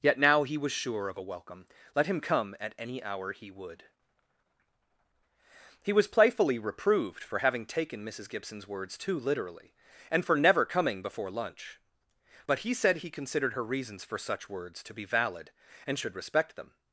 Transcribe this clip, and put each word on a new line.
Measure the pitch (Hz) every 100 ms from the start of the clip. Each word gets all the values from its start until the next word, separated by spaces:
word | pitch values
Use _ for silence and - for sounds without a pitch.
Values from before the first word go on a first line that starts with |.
Yet | 143 135
now | 143 151
he | 139 151
was | 143
sure | - 135 110 98
of | 95
a |
welcome, | 92 87 - 90 90 - -
let | - 151
him | 175
come | - 156 101 98
at | 107 -
any | 117 127
hour | 104 101 95
he | 98 101
would. | 95 90 82 - _ _ _ _ _ _ _ _ _ _ _ _ _ _ _ _ - - _
He | -
was | 208 202
playfully | - 226 - 165 120
reproved | 104 - 202 208 104 -
for | - 101
having | 131 120
taken | 107 165 160 107
Missus | 107 104 101
Gibson's | 107 - 107 98
words | 98 95 -
too | - 170
literally, | 123 139 90 85 - _ _ - -
and | 165
for | - 151
never | 160 185
coming | 117 180 156 98
before | 98 - 98
lunch. | 104 101 - - - _ _ _ _ _ - -
But | 139
he | 220
said | 247 196 175
he | 175
considered | - 139 156 135
her | 120
reasons | 113 135 117 101
for | - 104
such | - 104 -
words | 98 87 82
to | -
be | 107
valid, | 101 117 117 87 78 _ _ -
and | - 139
should | 117
respect | 92 - 151 160
them. | - - _ _